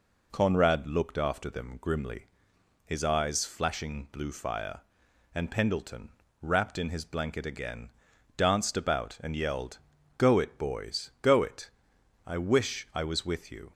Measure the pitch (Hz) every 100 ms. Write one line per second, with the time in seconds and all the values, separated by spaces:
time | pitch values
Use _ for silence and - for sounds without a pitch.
0 | _ _ _ - 98 92 85 80 69 80
1 | 82 - 73 - 73 64 62 64 - 78
2 | 64 57 - _ _ _ _ _ _ 82
3 | 78 78 76 73 - - 82 - 78 73
4 | 69 71 73 - - 55 50 - _ _
5 | _ _ _ 87 85 - 110 87 - 58
6 | - _ _ _ 80 90 107 - 82 85
7 | 80 82 80 78 76 65 62 58 57 _
8 | _ _ _ - 92 101 - 95 87 71
9 | 57 - 80 78 78 67 64 - _ _
10 | _ - 127 110 73 - 71 60 53 -
11 | - _ 131 135 - - - _ _ _
12 | _ _ - 87 90 131 110 - - 82
13 | 80 80 87 82 - 55 58